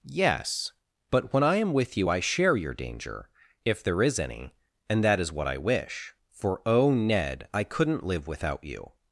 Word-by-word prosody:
"Yes; -, -, 0 dB, 0.4 s
but 130 Hz, -, +1 dB
when 135 Hz, +1 st, +5 dB
I 155 Hz, +7 st, +5 dB
am 210 Hz, -6 st, +1 dB
with 130 Hz, -5 st, 0 dB
you 95 Hz, -3 st, +2 dB
I 90 Hz, +1 st, +2 dB
share 180 Hz, -, +3 dB
your 75 Hz, -, -4 dB
danger, -, -, -10 dB, 0.4 s
if -, -, 0 dB
there -, -, +1 dB
is -, -, +3 dB
any, 65 Hz, 0 st, -8 dB, 0.3 s
and 110 Hz, 0 st, +1 dB
that 105 Hz, -2 st, +5 dB
is 85 Hz, -2 st, -2 dB
what 75 Hz, -2 st, -4 dB
I 65 Hz, +1 st, -3 dB
wish; -, -, -3 dB, 0.2 s
for 95 Hz, -2 st, -4 dB
oh, 125 Hz, +5 st, +5 dB
Ned, 105 Hz, -, 0 dB
I 105 Hz, 0 st, 0 dB
couldn't 160 Hz, +5 st, -1 dB
live 85 Hz, -5 st, -3 dB
without 80 Hz, -, -5 dB
you!" -, -, -12 dB
105 Hz, 190 wpm, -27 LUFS, 75-130 Hz, 0.4 s, when